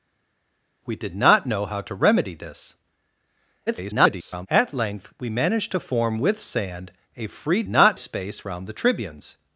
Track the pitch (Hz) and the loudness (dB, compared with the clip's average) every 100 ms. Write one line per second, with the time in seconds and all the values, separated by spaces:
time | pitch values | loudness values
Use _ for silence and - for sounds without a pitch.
0 | _ _ _ _ _ _ _ _ - 113 | _ _ _ _ _ _ _ _ -8 -4
1 | 104 92 127 202 170 104 98 101 - 98 | -4 2 4 4 2 -2 -2 -4 -6 2
2 | 160 226 98 82 82 - - - _ _ | 4 4 0 -8 -12 -12 -16 -18 _ _
3 | _ _ _ _ _ _ - 226 98 107 | _ _ _ _ _ _ -4 -4 -4 4
4 | 165 92 - 90 92 160 247 131 110 101 | 4 2 -6 -8 2 2 2 0 -2 -2
5 | - _ 123 110 156 220 - 185 - 120 | -10 _ -2 0 2 0 -2 -4 0 2
6 | 117 110 147 208 - 120 95 90 92 _ | 2 2 0 0 -2 -2 -2 -6 -12 _
7 | _ - 110 - 147 202 139 117 196 190 | _ -10 -10 -6 0 0 2 4 4 4
8 | - 104 95 - 104 90 95 - 240 190 | -6 -4 -6 -8 -8 -8 -8 0 0 0
9 | 92 76 - - _ | -6 -8 -16 -18 _